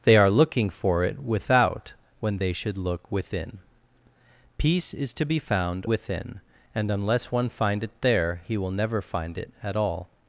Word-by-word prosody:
They 110 - +10
are 100 -2 +8
looking 120 -3 +4
for 90 0 0
it 90 - -1
without 120 +1 +3 0.3
when 105 -3 -2
they 95 -2 0
should 100 +2 -4
look 90 -2 -5
within. 95 -3 -5 1.0
Peace 170 +4 +2
is 135 -4 -4
to 155 - -1
be 160 +1 +1
found 95 -7 -2
within, 115 -1 -3 0.3
and 105 -1 -1
unless 105 +5 0
one 125 0 +1
find 105 -1 -1
it 115 +1 -9
there 85 -9 +2
he 110 0 -2
will 95 -1 -3
never 110 +2 -1
find 85 -2 -6
it - - -8
at 100 0 -5
all. 95 -4 -1
105 Hz, 175 wpm, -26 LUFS, 95-115 Hz, 1.0 s, They